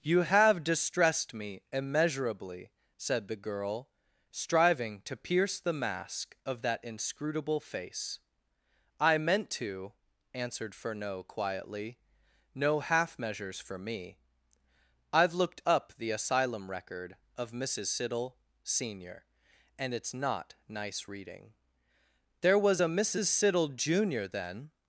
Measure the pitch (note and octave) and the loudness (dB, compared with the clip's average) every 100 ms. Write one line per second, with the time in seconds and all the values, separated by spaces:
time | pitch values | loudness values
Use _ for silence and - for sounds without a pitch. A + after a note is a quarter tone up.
0 | D3 F3 E3+ G3+ A3 F#3 D3 D#3+ - F3+ | 4 2 6 6 6 6 2 0 0 4
1 | E3 - - A2+ G#2 F#2+ _ C3+ C3+ D3 | 4 4 -4 -8 -8 -10 _ -6 0 2
2 | E3+ C3+ B2 G2+ F#2+ F2+ F#2 _ _ _ | 2 2 -4 -4 -8 -10 -14 _ _ _
3 | - B2 G2+ A2 G#2 G2+ G2+ A2 C3+ _ | -2 -2 -2 -8 -6 -4 -4 -6 -8 _
4 | _ _ _ - - E3 E3+ D3 A2+ G#2 | _ _ _ -10 0 4 6 4 -2 -6
5 | - C3 - F3+ G3 - F3 D3+ A#2 F#2 | -10 -12 0 2 2 -2 -2 -2 -2 -4
6 | F#2+ - - - - B2 A#2+ A#2 A#2+ A2 | -6 -8 -8 -10 -8 -4 -2 -2 -6 -6
7 | - - D3+ D#3 D3 D3+ - G2 F2+ - | -6 -4 -4 -4 -2 -4 -2 -8 -8 -8
8 | - - _ _ _ _ _ _ _ _ | -8 -10 _ _ _ _ _ _ _ _
9 | D#3 D#3 D#3 G3+ E3+ - A2 F#2+ G2 _ | 4 4 2 0 0 -4 -4 -4 -10 _
10 | _ _ _ B2+ B2 - A2 - A#2 G#2+ | _ _ _ -8 -6 -6 -8 -6 -8 -6
11 | G#2 F#2+ F2+ - G2+ F#2+ - G#2 G#2+ B2 | -6 -6 -8 -4 -2 -2 -6 -8 -8 -12
12 | _ _ _ _ _ C3 D3 D3+ - E3 | _ _ _ _ _ -2 0 0 2 2
13 | E3+ - A2+ G#2 G2 F#2 - F#2 G2+ A2 | 2 -4 -6 -6 -8 -10 -10 -8 -6 -8
14 | F2+ - _ _ _ _ _ _ _ _ | -10 -16 _ _ _ _ _ _ _ _
15 | _ D#3+ F3 F3 F3 - - D#3 - - | _ 4 4 4 0 0 2 2 0 -6
16 | A2+ G#2+ - C3 B2+ A2 F#2+ F#2 - F#2 | -4 -2 2 2 2 -2 -6 -8 -8 -10
17 | F2+ F#2 _ - A#2+ A#2+ C3 - G2 - | -10 -14 _ -8 -6 -4 -4 -2 -2 -2
18 | A#2+ A#2+ B2+ _ _ _ - - A#2+ G2 | -2 -4 -6 _ _ _ -4 -2 -2 -6
19 | F2+ F#2 _ _ _ _ _ - C3 A#2+ | -12 -16 _ _ _ _ _ -6 -4 -4
20 | - B2+ C3+ G2+ - - - G#2+ G#2 - | -4 -4 -2 -2 -6 -20 -12 -8 -6 -8
21 | - G2+ F#2 F#2 G#2 _ _ _ _ _ | -10 -12 -12 -16 -18 _ _ _ _ _
22 | _ _ _ _ F3 G3+ G3+ F3+ E3+ F3 | _ _ _ _ 4 6 6 4 4 2
23 | A3 F#3+ G3 - G#3 F3+ D#3 B2 D3+ F3+ | 2 2 4 6 6 4 2 0 2 2
24 | G#3+ B2 F#2+ G#2 F2 G2 D3+ _ | 2 0 -2 -4 -6 -8 -14 _